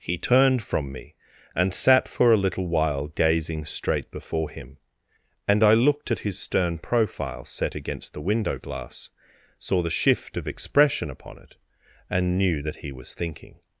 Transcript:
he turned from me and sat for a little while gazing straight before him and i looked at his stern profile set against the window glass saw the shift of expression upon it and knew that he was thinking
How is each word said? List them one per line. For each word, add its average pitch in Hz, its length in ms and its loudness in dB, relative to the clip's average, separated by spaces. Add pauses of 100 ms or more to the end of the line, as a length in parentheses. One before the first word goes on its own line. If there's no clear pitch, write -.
he 90 160 -4
turned 131 460 4
from 71 280 -2
me 62 220 -10 (420)
and 92 200 2
sat - 320 4
for 120 260 4
a 101 100 4
little 95 240 0
while 78 400 0
gazing 80 580 0
straight - 440 -2
before 78 400 -4
him 69 280 -12 (720)
and 104 160 4
i 107 120 6
looked 131 340 2
at - 160 -2
his 98 140 -2
stern 87 400 0
profile 69 680 -2
set - 300 -4
against 71 380 -6
the - 80 -6
window 90 360 0
glass 65 520 -8 (500)
saw 92 240 0
the 82 120 0
shift - 420 0
of 78 100 -6
expression - 640 0
upon - 260 -14
it - 180 -20 (540)
and 92 280 2
knew 87 260 2
that 76 140 -4
he 71 140 -8
was 64 220 -10
thinking 80 460 -8 (220)